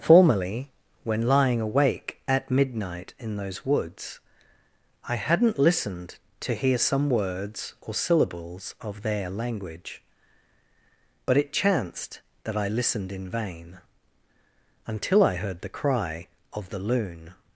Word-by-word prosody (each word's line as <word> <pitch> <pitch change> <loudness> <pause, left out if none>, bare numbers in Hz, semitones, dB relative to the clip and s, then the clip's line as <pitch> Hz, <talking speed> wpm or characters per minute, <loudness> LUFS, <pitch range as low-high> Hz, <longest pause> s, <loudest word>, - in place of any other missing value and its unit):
Formerly, 130 - +7 0.3
when 115 +1 0
lying 130 -3 +4
awake 130 +5 +1
at 135 0 +1
midnight 110 -10 -1
in 110 -4 -5
those 100 +2 -6
woods, 110 -12 -2 0.9
I 120 - 0
hadn't 170 - +2
listened 105 - +2 0.2
to - - -2
hear 130 -2 +2
some 140 +3 +3
words 100 -4 -2
or 110 - -8
syllables 90 - 0
of 105 -1 -8
their 105 -4 -2
language, 100 -5 -6 1.3
but 130 - +4
it 145 0 +1
chanced 160 - 0 0.2
that 110 -1 -3
I 105 -1 0
listened 105 -3 0
in 95 -1 -7
vain 90 -5 -6 1.1
until 145 - +3
I 185 - +5
heard 95 -1 -5
the - - -7
cry 100 - -2 0.2
of 105 -4 -8
the 100 - -5
loon. 95 -6 -3
110 Hz, 125 wpm, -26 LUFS, 95-135 Hz, 1.3 s, Formerly